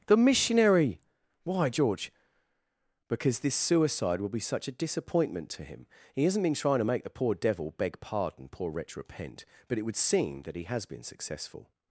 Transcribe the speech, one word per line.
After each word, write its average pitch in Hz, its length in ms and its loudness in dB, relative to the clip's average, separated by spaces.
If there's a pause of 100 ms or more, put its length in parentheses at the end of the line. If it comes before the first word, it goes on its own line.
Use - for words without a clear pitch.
'The 208 100 8
missionary! 220 800 6 (440)
Why, 175 260 0
George?' 120 420 0 (960)
'Because 117 320 0
this 139 160 -2
suicide 143 680 2
will 101 80 -2
be 113 100 -4
such - 280 -6
a 139 40 -8
disappointment 151 800 -2
to - 140 -12
him. 76 220 -14 (280)
He 135 100 0
hasn't 190 200 2
been 165 100 2
trying 139 260 2
to 110 60 2
make 110 180 0
the - 60 -10
poor 117 260 0
devil 87 360 0
beg - 280 -4
pardon 87 480 -4
poor 85 240 -6
wretch 78 240 -8
repent; - 480 -12 (240)
but 120 100 -2
it 107 40 -4
would 110 160 -6
seem 76 460 0
that 76 120 -10
he 87 80 -6
has 104 220 -6
been 60 180 -14
successful.' - 680 -12 (180)